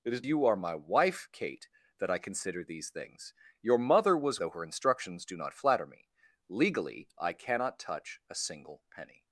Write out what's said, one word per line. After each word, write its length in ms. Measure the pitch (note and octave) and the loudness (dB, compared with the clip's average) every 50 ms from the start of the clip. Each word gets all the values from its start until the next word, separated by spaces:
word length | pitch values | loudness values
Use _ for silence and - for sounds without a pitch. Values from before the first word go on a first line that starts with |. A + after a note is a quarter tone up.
| _ | _
"It 100 | A#2+ A#2+ | -2 -4
is 80 | A#2+ A2+ | -2 0
you 200 | C#3 D#3 D3+ C#3 | 0 2 4 6
are 120 | A#2+ G#2+ | 4 4
my 180 | F#2+ F2 E2+ E2 | 4 0 -4 -4
wife, 540 | D#2 D2 D#2 G2 C3+ F3 F#3+ F3+ - - - | -4 -4 2 4 4 4 4 2 -2 -14 -16
Kate, 380 | - - A2+ D2+ C2+ - - _ _ _ _ _ _ _ | -10 -8 -8 -8 -8 -10 -18 _ _ _ _ _ _ _
that 120 | G2 F2 | -2 -2
I 80 | F2+ F2 | -2 -2
consider 440 | - G#2 F#2+ - - G2 E2+ F2+ | -4 -6 -8 -6 -6 -4 -6 -6
these 280 | E2 - E2 D#2+ D2+ - | -8 -8 -10 -10 -10 -10
things. 420 | _ E2 - - - - - - _ _ - - _ _ | _ -12 -12 -12 -14 -20 -20 -20 _ _ -20 -20 _ _
Your 180 | - A2+ B2 A#2+ | 2 4 4 4
mother 380 | A#2+ B2+ D#3+ G#3+ G#3 G3+ F3+ | 6 6 6 6 6 6 2
was 240 | D#3 C#3+ C#3+ B2 | 4 2 -2 -2
though 120 | - G#2 F#2+ | -2 -4 -4
her 140 | - E2+ E2+ | -4 -8 -10
instructions 640 | D#2+ - - - C3+ B2+ - - F#2+ F2 F2 - | -8 -10 0 2 2 2 2 -2 -10 -10 -12 -10
do 100 | - F#2 | -12 -8
not 180 | E2+ D2+ C#2 - | -8 -8 -8 -8
flatter 320 | - - C#3 B2+ G#2 D#2 | 0 2 2 2 2 0
me. 220 | C#2+ B1+ _ _ _ _ _ _ _ _ _ _ | -8 -14 _ _ _ _ _ _ _ _ _ _
Legally, 640 | _ F2+ A#2 D#3 G3+ - A2 E2 C#2 A1 - - _ _ | _ 0 2 2 2 2 -2 -4 -4 -8 -12 -18 _ _
I 160 | - E2 F2 E2+ | -4 -4 -4 -4
cannot 460 | - - - A#2+ A#2+ B2+ B2+ - - | -4 -2 -2 0 0 0 -2 -4 -8
touch 400 | - - E2 D2 _ - - - _ _ | -8 -8 -8 -8 _ -14 -18 -18 _ _
a 60 | - | -8
single 480 | - - - E2+ D2 - D2 D2 - _ _ | -8 -8 -8 -8 -12 -14 -16 -18 -18 _ _
penny." 340 | - - D#2 B1+ A#1 _ _ _ | -16 -16 -16 -16 -18 _ _ _